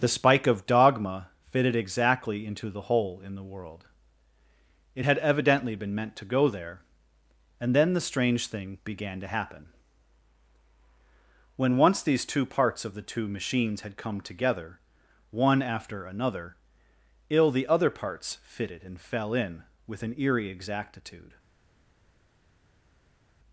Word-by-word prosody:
The 125 - +4
spike 130 +3 +5
of 110 -7 +2
dogma 110 -7 +5 0.2
fitted 130 -1 +2
exactly 115 0 +1
into 105 0 -8
the 100 +1 -9
hole 100 -5 0
in 100 0 -11
the 95 - -12
world 90 -4 -15 1.1
it 130 - -4
had 145 +1 +4
evidently 140 -5 +3
been 100 -1 -7
meant 110 +1 -6
to 105 - -12
go 135 +8 +4
there 90 -7 -7 0.8
and 125 +1 0
then 155 +5 +5
the 175 - +1
strange 125 -5 +1
thing 95 -3 -9
began 100 -2 -8
to 100 - -10
happen. - - -6 1.9
When 130 -1 +2
once 180 +7 +6
these 135 -6 +1
two 140 -3 0
parts 120 -3 0
of 105 -3 -8
the 105 - -9
two 115 +1 -6
machines 105 +2 -2
had 105 -2 -13
come 105 -3 -7
together, 90 -5 -3 0.5
one 135 +4 +4
after 110 -6 -6
another, 95 -3 -5 0.7
ill 155 0 +5
the 130 0 -1
other 170 +2 +4
parts - - -7
fitted 85 -2 -8
and 90 -1 -15
fell 110 +2 -5
in 95 -10 -3 0.2
with 110 -3 -12
an 115 +1 -6
eerie 125 -7 0
exactitude. 100 +2 -11
110 Hz, 140 wpm, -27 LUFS, 100-130 Hz, 1.9 s, once